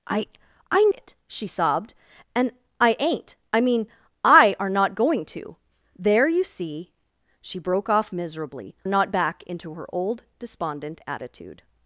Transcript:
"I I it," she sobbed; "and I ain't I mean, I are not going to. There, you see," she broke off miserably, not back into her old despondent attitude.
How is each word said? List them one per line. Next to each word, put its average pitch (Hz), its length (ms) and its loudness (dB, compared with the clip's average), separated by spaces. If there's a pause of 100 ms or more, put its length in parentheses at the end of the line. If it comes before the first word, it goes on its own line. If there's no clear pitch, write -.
"I 214 200 -2 (440)
I 392 160 6
it," - 260 -2 (140)
she - 200 -8
sobbed; 165 460 -2 (400)
"and 247 180 0 (280)
I 233 200 4
ain't 294 360 -2 (160)
I 220 80 2
mean, 240 280 0 (360)
I 254 360 8
are 196 100 -2
not 196 260 0
going 240 300 0
to. - 300 -14 (420)
There, 208 300 4
you 349 160 0
see," 165 480 -8 (500)
she - 160 -12
broke 185 320 -2
off 208 220 0
miserably, 156 640 -8 (120)
not 190 260 0
back 175 320 -2
into 170 320 -10
her 170 180 -12
old 196 300 -4 (160)
despondent 151 680 -8
attitude. 113 560 -12 (220)